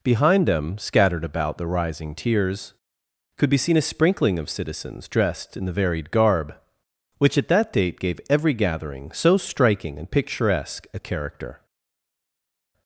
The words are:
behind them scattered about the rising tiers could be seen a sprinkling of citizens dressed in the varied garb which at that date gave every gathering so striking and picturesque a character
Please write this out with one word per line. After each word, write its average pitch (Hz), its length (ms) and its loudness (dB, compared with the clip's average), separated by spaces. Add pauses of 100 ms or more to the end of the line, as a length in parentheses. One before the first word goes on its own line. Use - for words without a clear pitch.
behind 147 440 4
them 82 320 0
scattered 90 440 2
about 76 360 -4
the 85 80 -4
rising 82 480 -4
tiers 101 580 -2 (640)
could 139 140 2
be 143 60 4
seen 160 200 2
a 156 60 4
sprinkling 151 560 2
of 76 100 -6
citizens 73 580 -10
dressed - 480 -2
in 95 100 -6
the 90 80 -4
varied 85 380 -2
garb 98 440 2 (640)
which - 200 4
at 135 120 -2
that 202 220 2
date 90 300 0
gave 87 180 -2 (120)
every 151 240 2
gathering 78 580 -4
so 180 240 4
striking 101 600 0
and 80 120 -10
picturesque 107 840 -2
a 98 60 -8
character 73 600 -8 (1300)